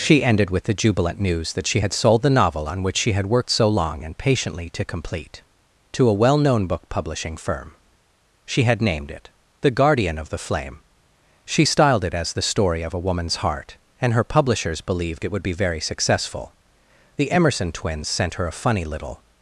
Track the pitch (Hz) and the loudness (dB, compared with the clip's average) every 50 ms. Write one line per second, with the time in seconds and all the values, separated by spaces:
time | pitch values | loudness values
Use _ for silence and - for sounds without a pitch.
0 | - - 160 135 - 127 110 101 104 90 90 90 - - 107 - - 110 98 - | 4 4 4 4 6 4 4 4 2 2 0 -2 0 0 -2 2 2 2 2 2
1 | 87 85 85 - 101 92 85 82 80 - - 95 90 - - 107 98 98 - - | 0 -2 0 -2 0 0 0 0 -2 -4 -6 -4 -4 0 0 0 0 0 -2 2
2 | - 117 110 117 127 143 135 127 101 87 - 78 76 73 87 95 95 95 - - | 4 4 4 4 4 4 4 4 4 2 0 -2 -6 -6 -4 -2 -2 -2 -2 0
3 | - 123 95 101 95 98 117 127 120 - - - 120 107 107 104 82 80 76 71 | 0 0 0 0 0 2 0 0 0 0 0 2 2 4 4 2 0 -2 -4 -8
4 | 78 80 85 - - 139 131 - - 101 80 85 85 82 - - 98 - - 87 | -10 -10 -12 -4 0 0 0 0 0 -6 -6 -8 -10 -10 -6 -6 -6 -6 -6 -8
5 | - - - 82 - - - - _ _ _ _ _ _ _ _ _ _ - - | -6 -6 -8 -8 -10 -12 -20 -20 _ _ _ _ _ _ _ _ _ _ 0 2
6 | 135 117 104 98 117 127 147 151 143 143 127 110 95 85 87 80 - _ - 101 | 4 4 6 4 4 4 4 4 4 4 4 2 2 0 -4 -6 -6 _ -6 -6
7 | 78 82 78 - - 82 80 - - - 80 65 - - - _ _ _ _ _ | -4 -4 -8 -8 -8 -8 -10 -8 -6 -6 -6 -6 -8 -16 -20 _ _ _ _ _
8 | _ _ _ _ _ _ _ _ _ - - 147 120 120 120 101 117 107 82 71 | _ _ _ _ _ _ _ _ _ -4 0 2 2 2 2 2 0 0 0 -2
9 | 71 71 - - _ - _ _ _ _ _ _ - 147 117 - 135 147 156 127 | -8 -12 -14 -16 _ -20 _ _ _ _ _ _ 0 0 2 4 4 4 4 2
10 | 101 85 80 78 76 - - - - - 98 78 65 67 60 - _ _ _ _ | 2 0 -2 -4 -6 -8 -8 -8 -4 -4 -4 -4 -4 -8 -14 -18 _ _ _ _
11 | _ _ _ _ _ _ _ _ _ - - - 156 - - - 156 143 131 107 | _ _ _ _ _ _ _ _ _ -2 2 2 2 4 6 4 6 6 4 2
12 | 90 85 - 85 82 - - - - - - - 104 90 82 82 82 82 - 87 | 0 -2 -2 -4 -4 -4 -4 -4 -4 -2 0 2 2 2 2 0 -4 -4 -6 -4
13 | 87 95 87 87 85 85 - - - 90 76 69 - - - _ _ _ _ _ | -2 -2 -2 -2 -2 -4 -4 -2 -2 -2 -2 -2 -8 -14 -20 _ _ _ _ _
14 | 127 120 113 120 110 _ - 156 143 131 110 - - 87 82 - - - 95 87 | 0 2 2 2 0 _ 2 2 2 2 0 0 -2 -4 -6 -4 -4 -4 -2 -2
15 | 87 82 80 - - 87 92 98 - 98 87 82 101 90 82 82 - - - - | -2 -4 -4 -6 -6 -4 -4 -4 -4 -4 -2 0 -2 -2 -2 -4 -6 -8 -6 -4
16 | - - 107 - - - - - - - _ _ _ _ _ _ _ _ _ _ | 0 0 2 0 0 -6 -10 -12 -12 -12 _ _ _ _ _ _ _ _ _ _
17 | _ _ _ - 147 - - 175 170 147 - - 98 85 78 - - 87 78 78 | _ _ _ -2 -2 2 2 4 4 4 2 0 -4 -4 -6 -6 -6 -6 -6 -6
18 | 73 - - - 92 85 - - 90 82 - - - 127 113 95 82 78 76 76 | -6 -6 -2 -2 -2 -2 -2 -4 -6 -6 -6 -4 -2 0 0 0 -2 -6 -8 -8
19 | 73 64 58 - _ _ _ _ | -8 -10 -12 -14 _ _ _ _